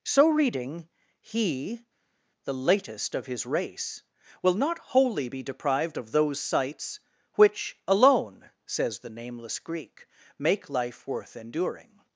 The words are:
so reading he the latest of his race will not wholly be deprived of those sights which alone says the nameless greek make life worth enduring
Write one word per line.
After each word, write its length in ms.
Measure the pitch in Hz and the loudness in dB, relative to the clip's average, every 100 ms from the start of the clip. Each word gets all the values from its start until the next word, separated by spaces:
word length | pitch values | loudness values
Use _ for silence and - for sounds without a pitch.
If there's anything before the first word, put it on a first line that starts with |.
so 260 | - - 320 | 2 4 6
reading 580 | 311 277 139 123 165 160 _ _ _ | 6 2 0 -6 -8 -12 _ _ _
he 640 | - 226 208 131 151 233 _ _ _ _ _ _ | -8 -2 0 -2 -4 -8 _ _ _ _ _ _
the 100 | - | -8
latest 600 | 131 135 202 196 107 - | -2 2 2 0 -10 -6
of 120 | 139 120 | -6 -6
his 200 | 123 123 | -8 -2
race 560 | 151 156 87 - - _ _ - - | -2 -4 -8 -12 -12 _ _ -20 0
will 120 | 185 | 0
not 240 | 185 294 339 | 2 -2 -2
wholly 520 | - 254 262 185 127 | 0 2 4 0 -4
be 160 | 131 | -6
deprived 560 | 131 127 143 135 165 147 | -8 -4 0 0 0 -4
of 140 | 113 | 0
those 280 | 147 151 139 | 2 2 -2
sights 600 | - 151 135 151 - - _ _ _ | -2 -2 -2 -6 -12 -14 _ _ _
which 420 | - 208 - - - - | 6 6 6 -12 -10 -2
alone 640 | 196 262 240 107 95 - _ | 6 6 6 0 -14 -20 _
says 360 | - - 127 107 | -10 -2 -2 -4
the 100 | 120 | -12
nameless 500 | 110 120 120 113 - | -10 -10 -10 -10 -10
greek 480 | - 165 117 _ - _ - _ | -8 -8 -10 _ -20 _ -20 _
make 320 | 143 202 - | 0 0 -2
life 380 | 135 123 - - | -2 -2 -6 -6
worth 300 | 123 104 117 | -6 -6 -14
enduring 640 | 113 143 180 87 - _ _ | -8 -4 -4 -4 -16 _ _